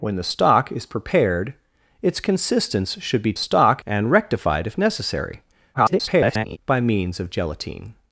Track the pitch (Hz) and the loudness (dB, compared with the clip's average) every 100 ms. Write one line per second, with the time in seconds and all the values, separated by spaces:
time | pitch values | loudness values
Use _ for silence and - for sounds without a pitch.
0 | 107 95 87 - 95 117 - 120 - 113 | -4 -4 -6 2 4 4 2 -8 -6 -8
1 | - 180 107 87 110 - _ _ _ _ | 0 2 2 0 -4 -10 _ _ _ _
2 | 135 - - 190 - 233 - 104 95 - | -4 -2 -2 0 0 0 0 -2 -2 -6
3 | - 120 110 104 - 185 117 - - 104 | -2 -2 0 -4 0 4 4 2 -2 -2
4 | 110 190 - - - 76 92 - 208 - | 4 2 2 -2 0 0 -2 0 0 0
5 | - 78 - - _ _ _ - 120 196 | -6 -4 -6 -10 _ _ _ 0 2 2
6 | - 180 - 110 110 - - 131 120 104 | 2 2 2 0 -4 -8 0 2 2 2
7 | 90 87 90 - 85 78 - - 104 - | 0 -4 -6 -4 -4 -6 -10 -12 -14 -18
8 | _ | _